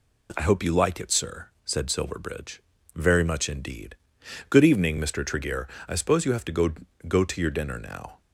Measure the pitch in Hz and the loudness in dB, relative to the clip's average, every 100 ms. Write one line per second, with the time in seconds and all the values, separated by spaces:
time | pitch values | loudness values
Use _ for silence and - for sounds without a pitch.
0 | _ _ _ - 87 98 90 85 92 - | _ _ _ -2 2 2 4 2 2 -2
1 | - - - - - _ - - 67 - | -2 -2 -2 -14 -18 _ -6 -4 -2 -4
2 | 73 - - - - - _ _ _ - | -4 -8 -10 -10 -12 -20 _ _ _ 0
3 | 82 87 82 80 - 71 65 58 50 - | 4 4 4 0 -4 -6 -8 -10 -14 -18
4 | _ _ - - - 139 156 117 85 76 | _ _ -18 -18 6 8 8 6 2 0
5 | 78 - 71 76 69 65 65 - - 85 | -4 -4 -6 -6 -4 -6 -8 -14 -8 -6
6 | - 160 143 120 - 82 82 80 - _ | 0 2 2 -2 -2 0 0 -2 -16 _
7 | 85 92 92 - 80 73 73 60 50 50 | 0 2 2 -2 -2 -2 -6 -8 -12 -14
8 | 50 - _ | -16 -20 _